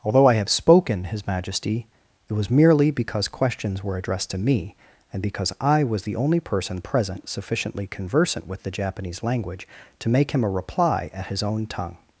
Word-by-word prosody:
Although 130 +5 +7
I 125 - +7
have 105 -1 -1
spoken 135 - +5
His 100 +2 -7
Majesty, 100 +4 -3 0.4
it - - -4
was 105 -1 -2
merely 150 +2 +7
because 115 -6 -2
questions 105 -6 -3
were 95 -2 -4
addressed 95 +1 -3
to 95 - -5
me, 120 +5 0 0.4
and 95 - -5
because 100 -2 -2
I 150 +2 +4
was 110 -7 -2
the 105 0 -5
only 150 +9 +2
person 95 - -4
present 100 -2 -3
sufficiently 100 0 -4
conversant 100 - -1
with 95 0 -10
the 95 - -6
Japanese 95 -2 -6
language 110 -7 -4 0.3
to - - -3
make 135 +4 +3
him 130 -4 +1
a 105 - +1
reply 95 - -1
at 95 0 -8
his 100 +1 -3
own 110 +1 -3
tongue." 85 -4 -8
105 Hz, 185 wpm, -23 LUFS, 95-130 Hz, 0.4 s, Although